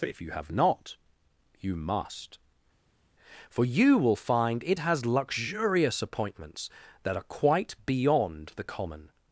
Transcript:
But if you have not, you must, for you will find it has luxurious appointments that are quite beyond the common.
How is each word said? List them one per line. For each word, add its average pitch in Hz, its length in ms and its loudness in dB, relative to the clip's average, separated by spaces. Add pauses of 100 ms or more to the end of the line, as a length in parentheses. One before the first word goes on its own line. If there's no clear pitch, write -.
But 65 80 -4
if 67 100 -12
you 82 120 -10
have 73 200 -8
not, 147 440 0 (680)
you 95 140 -4
must, 85 640 -6 (1120)
for 120 140 0
you 226 340 6
will 117 180 4
find 117 460 0
it 165 160 -2
has 156 300 -2
luxurious 139 960 0
appointments 98 680 -6 (340)
that 95 140 -2
are - 80 -6
quite 160 520 0 (100)
beyond 123 720 0
the 101 80 -8
common. 78 480 -10 (180)